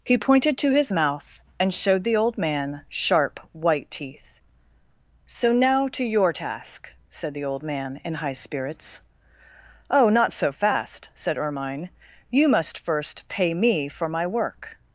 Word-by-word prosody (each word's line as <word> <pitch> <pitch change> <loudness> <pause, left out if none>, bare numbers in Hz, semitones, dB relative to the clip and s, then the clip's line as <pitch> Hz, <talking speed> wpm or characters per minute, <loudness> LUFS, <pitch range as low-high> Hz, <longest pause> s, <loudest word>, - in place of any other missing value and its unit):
He 250 - +4
pointed 270 +5 +3
to 280 -1 +2
his 280 -4 +4
mouth 150 -6 -1 0.2
and 185 0 +2
showed 190 -1 +4
the 230 -1 +1
old 225 +2 +1
man 145 -2 -3
sharp - - +2
white 160 -3 -1
teeth. 140 -1 -8 0.8
"So 235 -1 +1
now 265 +2 +3
to 260 -1 -4
your 210 -7 +2
task," - - -7 0.2
said 155 - -6
the 145 0 -7
old 135 0 -5
man 140 -2 -6
in 165 -2 -5
high 145 -3 -4
spirits. 140 +3 0 0.9
"Oh, 260 -6 +5
not 235 +2 +3
so 145 - +2
fast," 205 +9 -1
said - - -3
Ermine, 145 +2 -5 0.4
"you 285 +4 +4
must 165 - +3
first 150 -2 -4
pay 175 -4 0
me 180 -7 +1
for 160 +3 -5
my 165 +2 -2
work." 225 +6 -5
170 Hz, 155 wpm, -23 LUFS, 145-235 Hz, 0.9 s, Oh